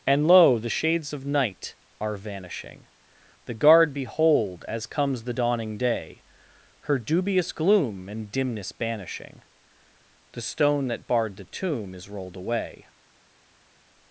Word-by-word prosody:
And 140 +3 +4
lo! 175 -8 +8
the 115 +1 -5
shades 160 +2 0
of 140 -1 -7
night 140 -9 -1 0.2
are 105 -1 -3
vanishing; 100 -3 -10 0.6
The - - -6
guard 155 +5 +7
behold, 135 - +1
as 115 +2 -5
comes 135 -5 -2
the 125 - -3
dawning 120 -3 -1
day, 125 0 -3 0.6
Her 145 -3 +1
dubious 180 - 0
gloom 145 - +1
and 105 0 -8
dimness 120 -6 -3
banishing, 115 -5 -7 0.9
The - - -9
stone 145 -2 +1
that 120 - -6
barred 115 -4 +1
the 100 - -13
tomb 110 - -5
is 90 +2 -13
rolled 95 -3 -10
away. 115 +6 -5
120 Hz, 130 wpm, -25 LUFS, 105-145 Hz, 0.9 s, lo